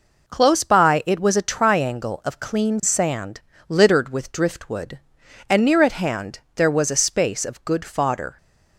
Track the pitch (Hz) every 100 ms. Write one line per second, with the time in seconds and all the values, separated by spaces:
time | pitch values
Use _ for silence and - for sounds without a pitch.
0 | _ _ _ - 254 320 - 196 165 151
1 | - 196 202 196 - - 220 190 131 120
2 | 113 101 139 - - 214 214 220 - -
3 | 170 123 98 107 _ _ _ 165 202 160
4 | 131 131 - - 170 - - 104 85 135
5 | _ _ _ - - 202 247 330 285 -
6 | 170 110 101 - _ - 160 151 147 139
7 | - - 147 - - - - 165 - -
8 | 139 123 65 - _ _ _